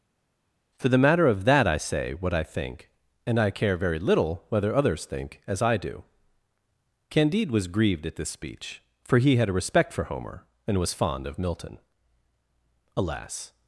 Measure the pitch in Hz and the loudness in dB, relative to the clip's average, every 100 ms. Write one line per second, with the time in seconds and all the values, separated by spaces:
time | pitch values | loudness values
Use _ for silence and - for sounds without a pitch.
0 | _ _ _ _ _ _ _ _ 131 127 | _ _ _ _ _ _ _ _ 2 4
1 | 139 170 156 98 98 143 98 78 - 76 | 4 6 4 4 4 4 4 0 -2 -4
2 | 62 76 92 85 82 - 65 64 - _ | -4 -4 -2 -2 -2 -6 -8 -10 -20 _
3 | _ _ - 117 104 - 107 90 92 80 | _ _ -2 0 0 0 0 2 0 0
4 | 110 196 80 90 _ 110 101 117 143 80 | 0 0 0 -4 _ -2 0 2 0 -2
5 | - 67 71 - - 95 117 110 69 - | -6 -8 -10 -14 -8 -2 0 -2 -4 -12
6 | - _ _ _ _ _ _ _ _ _ | -18 _ _ _ _ _ _ _ _ _
7 | _ 156 151 202 202 110 90 98 110 85 | _ 2 2 2 0 0 0 2 2 2
8 | 78 - 76 - 71 - - - _ _ | -6 -8 -10 -8 -12 -12 -16 -18 _ _
9 | - 123 139 120 107 90 - 175 - - | 0 2 4 4 2 0 2 0 0 -4
10 | 78 67 57 - _ _ - 95 85 - | -6 -8 -10 -16 _ _ -2 -2 -2 -2
11 | 95 67 67 71 90 82 - 53 _ _ | -2 -2 -8 -6 -6 -6 -12 -18 _ _
12 | _ _ _ _ _ _ _ _ _ - | _ _ _ _ _ _ _ _ _ -4
13 | 90 65 52 - - _ | -4 -6 -10 -14 -16 _